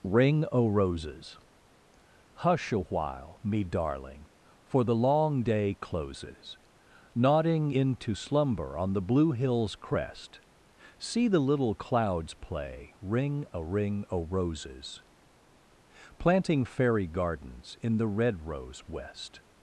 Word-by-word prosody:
RING 130 - +5
O' 120 -2 +4
ROSES 90 -7 -1 1.0
Hush - - +1
a - - +2
while, - - -6
me 105 0 0
darling, 70 -4 -5 0.4
for 130 -2 +2
the 120 -1 +2
long 140 +2 +3
day 105 -3 +1
closes, 70 -3 -9 0.6
Nodding 150 +4 +4
into 135 -5 0
slumber 110 - -1
on 95 +2 -1
the 105 - 0
blue 140 - +4
hill's 120 -5 0
crest. - - -6 0.6
See 240 +1 +1
the 180 -6 +4
little 135 -6 +2
clouds 95 -11 -1
play 65 -2 -10
Ring 140 +8 -2
a 85 -2 -7
ring 100 +3 -2
o' 85 -3 -3
roses, 80 -6 -6 1.1
Planting 170 -6 +3
Fairy 115 -7 +1
gardens 80 -8 -6
in 115 -2 +1
the 115 0 +1
red 100 -6 0
rose 65 -5 -10
West. - - -12
110 Hz, 120 wpm, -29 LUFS, 85-135 Hz, 1.1 s, RING